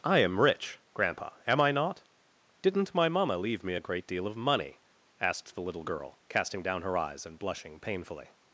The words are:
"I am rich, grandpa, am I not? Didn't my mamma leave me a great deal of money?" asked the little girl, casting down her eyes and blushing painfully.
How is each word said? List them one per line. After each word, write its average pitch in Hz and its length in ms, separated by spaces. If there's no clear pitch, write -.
"I 175 160
am 95 200
rich, - 400
grandpa, 90 380
am 131 160
I 143 100
not? 147 320
Didn't 190 340
my 165 120
mamma 165 300
leave 104 260
me 90 120
a 87 60
great 90 280
deal 92 180
of 107 100
money?" 113 440
asked - 340
the 92 80
little 85 220
girl, 76 440
casting 95 340
down 90 200
her 92 140
eyes 73 300
and 80 120
blushing 80 420
painfully. 87 500